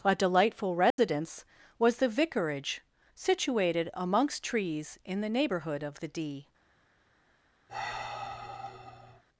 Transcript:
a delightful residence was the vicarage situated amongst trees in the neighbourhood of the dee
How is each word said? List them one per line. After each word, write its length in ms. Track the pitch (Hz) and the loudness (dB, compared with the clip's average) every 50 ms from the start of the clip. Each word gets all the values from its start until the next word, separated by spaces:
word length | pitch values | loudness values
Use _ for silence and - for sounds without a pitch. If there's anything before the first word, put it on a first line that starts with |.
| - | 4
a 120 | 196 190 | 2 4
delightful 600 | - 196 180 180 180 196 233 - - 214 185 175 | 4 2 4 6 6 6 4 2 -2 -4 -2 2
residence 680 | 170 180 220 - - 233 170 151 147 165 - - - - _ _ _ - - _ | 4 4 4 6 4 2 2 2 -2 -2 -6 -10 -18 -20 _ _ _ -20 -20 _
was 200 | _ 226 233 233 | _ 4 4 4
the 100 | - 269 | 4 0
vicarage 760 | 247 208 247 320 320 - 233 175 151 147 139 143 - - - _ _ _ _ _ _ _ | 0 2 2 0 2 0 -2 -2 0 -2 -4 -4 -6 -8 -8 _ _ _ _ _ _ _
situated 760 | - - - 381 370 - 294 247 220 185 170 165 170 165 165 - | -4 2 2 2 2 2 0 2 2 2 4 2 0 -2 -2 -4
amongst 500 | 180 180 180 190 220 277 285 - - - | -4 -2 2 4 4 4 2 -2 -6 -6
trees 540 | - - 226 196 170 156 151 151 - - - _ | -2 -2 -2 0 0 -4 -4 -6 -10 -14 -18 _
in 160 | - 185 202 | -6 -4 -4
the 80 | 214 214 | -2 -2
neighbourhood 520 | 220 254 294 277 190 170 147 160 147 143 151 | 0 0 0 0 0 -2 -2 -4 -4 -4 -4
of 160 | 147 143 - | -8 -8 -8
the 80 | 170 | -10
dee 400 | 151 - 170 160 147 139 139 143 _ _ _ _ _ _ _ _ _ _ _ _ _ _ _ _ _ _ _ _ _ _ _ _ _ - - - - - - - - - - - - - - - - - - - 784 - - - - - - - - - - _ _ _ | -8 -6 -6 -6 -6 -8 -10 -14 _ _ _ _ _ _ _ _ _ _ _ _ _ _ _ _ _ _ _ _ _ _ _ _ _ -12 -10 -8 -8 -8 -8 -10 -10 -10 -10 -10 -12 -12 -14 -14 -14 -14 -14 -14 -16 -16 -18 -20 -20 -20 -20 -20 -20 -20 -20 _ _ _